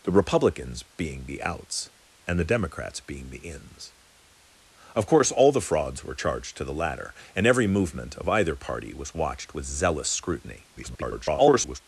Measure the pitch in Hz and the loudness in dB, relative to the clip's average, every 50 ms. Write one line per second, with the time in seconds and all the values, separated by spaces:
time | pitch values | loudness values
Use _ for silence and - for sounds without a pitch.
0 | - - 90 101 95 - 175 160 143 104 80 - 62 62 60 60 - _ _ - | -2 6 4 4 4 6 2 4 4 4 2 0 -10 -10 -12 -12 -14 _ _ -6
1 | 87 78 67 65 64 65 69 - - 87 85 - - - - - - - _ _ | -6 -6 -6 -10 -10 -10 -10 -8 -6 -6 -8 -8 -10 -8 -8 -8 -8 -10 _ _
2 | _ _ _ _ _ - 87 87 85 80 117 117 92 78 - - 58 50 - - | _ _ _ _ _ -2 0 0 2 2 2 0 0 -4 -6 -10 -10 -10 -10 -12
3 | - - 69 67 65 65 65 64 - 85 78 - 52 - - - - - _ _ | -14 -12 -14 -12 -12 -14 -14 -14 -14 -14 -14 -14 -16 -18 -18 -18 -20 -20 _ _
4 | _ _ _ _ _ _ _ _ _ _ _ _ _ _ _ - - - - 113 | _ _ _ _ _ _ _ _ _ _ _ _ _ _ _ -20 -20 -4 -2 -2
5 | 107 - 165 156 - - - 127 131 143 135 123 92 - 85 76 71 67 67 - | 2 6 6 6 6 4 6 6 6 8 6 4 0 2 0 0 0 -2 -6 -10
6 | - - 65 - - 82 65 - - - - - 69 65 69 78 85 78 67 - | -10 -10 -10 -4 -4 -4 -4 -4 -8 -12 -10 -8 -8 -6 -4 -4 -4 -4 -4 -6
7 | - - - - - - - 98 101 120 123 127 117 98 95 101 95 82 - 64 | -10 -14 -16 -18 -20 -8 -2 4 6 6 6 6 4 4 4 4 2 2 -2 -8
8 | 60 60 - - - 85 95 110 98 80 71 - - - 62 57 55 53 - - | -10 -10 -12 -4 -2 0 2 2 2 0 -2 -6 -6 -8 -8 -6 -8 -10 -12 -12
9 | 69 - - 80 80 69 69 - - - - 78 69 67 69 73 90 87 82 69 | -12 -10 -4 -4 -4 -4 -4 -8 -14 -10 -10 -10 -8 -6 -4 0 0 0 0 0
10 | - - - - - 92 82 - - - - - - _ _ - - - 60 - | -2 -4 -4 -4 -4 -4 -6 -4 -6 -14 -16 -16 -20 _ _ -16 -14 -14 -10 -8
11 | - 64 57 57 - 76 76 - 135 147 139 117 - 78 73 - _ | -8 -8 -8 -6 -2 -2 2 6 6 6 6 6 2 -4 -8 -14 _